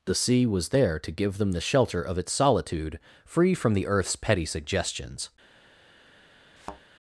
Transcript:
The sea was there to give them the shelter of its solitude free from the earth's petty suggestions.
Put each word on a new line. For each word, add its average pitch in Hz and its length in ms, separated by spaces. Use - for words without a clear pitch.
The 92 100
sea 123 320
was 95 220
there 104 280
to - 140
give 98 260
them 101 140
the 85 100
shelter 117 400
of 82 160
its 90 140
solitude 85 680
free 180 300
from 113 220
the 98 100
earth's 95 300
petty 92 300
suggestions. 76 840